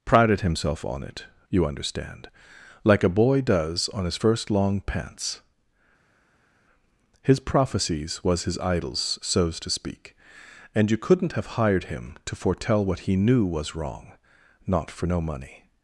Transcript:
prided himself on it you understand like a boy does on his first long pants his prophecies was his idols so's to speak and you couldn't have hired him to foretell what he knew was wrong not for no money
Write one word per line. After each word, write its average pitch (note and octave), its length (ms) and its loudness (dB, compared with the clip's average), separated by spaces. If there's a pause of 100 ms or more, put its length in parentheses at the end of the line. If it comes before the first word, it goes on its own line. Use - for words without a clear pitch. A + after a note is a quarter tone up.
prided A2+ 360 4
himself D#2+ 420 -2
on B1+ 200 -8
it - 220 -14 (240)
you F2 160 2
understand - 640 -8 (540)
like G#2 200 6
a G2+ 60 4
boy A#2+ 320 4
does F2 480 0
on F#2+ 160 -4
his E2+ 120 -2
first A2+ 340 0
long G2 320 2
pants - 600 -8 (1800)
his C3+ 180 4
prophecies F#2 840 -2
was F2+ 200 2
his F2 140 -4
idols E2 640 -4
so's E2+ 380 0
to F2+ 100 -10
speak - 460 -8 (580)
and G#2+ 160 4
you A2 80 4
couldn't F3+ 360 2
have - 240 -6
hired G2+ 260 2
him B1 320 -12 (100)
to - 100 -8
foretell G#2 480 0
what F2+ 160 -2
he F#2+ 160 0
knew G#2+ 300 4
was D#2+ 300 -6
wrong C2+ 380 -10 (520)
not F2 240 -2
for - 160 -6
no F2 160 0
money D2+ 500 -8 (140)